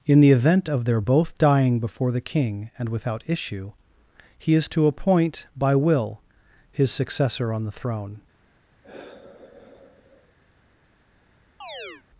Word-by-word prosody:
In 145 Hz, 0 st, +7 dB
the 145 Hz, -1 st, +9 dB
event 155 Hz, +7 st, +3 dB
of 130 Hz, -6 st, -2 dB
their 115 Hz, -3 st, 0 dB
both 140 Hz, +10 st, +1 dB
dying 135 Hz, -5 st, +4 dB
before 120 Hz, +3 st, -3 dB
the 125 Hz, 0 st, -3 dB
King 110 Hz, -8 st, -4 dB
and 120 Hz, -2 st, -6 dB
without 115 Hz, 0 st, -6 dB
issue 105 Hz, -, -6 dB, 0.7 s
he 160 Hz, -, +1 dB
is 160 Hz, -1 st, +2 dB
to 155 Hz, -2 st, +1 dB
appoint 165 Hz, +1 st, 0 dB
by 135 Hz, +1 st, +1 dB
will 135 Hz, -8 st, +1 dB, 0.5 s
his 135 Hz, -5 st, +1 dB
successor 125 Hz, -3 st, -1 dB
on 110 Hz, 0 st, -5 dB
the 105 Hz, -, -8 dB
throne. 105 Hz, -3 st, -9 dB
130 Hz, 120 wpm, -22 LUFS, 110-150 Hz, 0.7 s, the